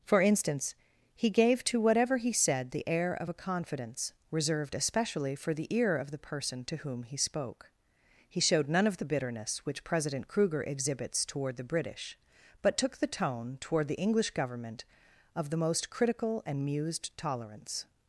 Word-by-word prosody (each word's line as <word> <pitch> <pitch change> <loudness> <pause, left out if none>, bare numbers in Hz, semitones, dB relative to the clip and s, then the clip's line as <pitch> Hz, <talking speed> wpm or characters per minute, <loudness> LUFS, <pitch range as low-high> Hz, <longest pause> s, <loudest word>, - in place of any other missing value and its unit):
For 205 -2 +6
instance, 185 -8 +3 0.4
he 230 - +2
gave 235 +5 +5
to 240 - +3
whatever 235 +4 +5
he 245 -1 -1
said 130 -10 +4
the - - -5
air 170 +2 +1
of 170 - -6
a 175 - -4
confidence 155 -10 -5 0.2
reserved 155 -2 0
especially 145 - 0
for 160 +3 -2
the 160 +1 -6
ear 220 -8 +4
of 145 - -7
the 155 - -7
person 135 -4 -5
to 160 +5 -5
whom 130 -5 -7
he 140 +4 -11
spoke. - - -2 0.6
He 180 - -4
showed 160 -4 +5
none 185 +7 +5
of 190 -5 -1
the - - -5
bitterness 125 -7 -3
which 145 -1 -5
President 150 -6 -1
Kruger 200 -7 +2
exhibits 140 0 -1
toward 135 -3 -5
the 130 - -7
British, 160 +5 -4 0.4
but - - +3
took 265 -1 +1
the 300 - 0
tone 125 0 -3
toward 155 -1 0
the 150 0 -3
English 220 +3 +3
Government 120 -3 -5 0.5
of 165 -4 -3
the 165 - -1
most 165 0 +1
critical 235 -2 0
and 140 -2 -3
mused 150 +3 -3
tolerance. 115 -9 -5
155 Hz, 175 wpm, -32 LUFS, 135-195 Hz, 0.6 s, For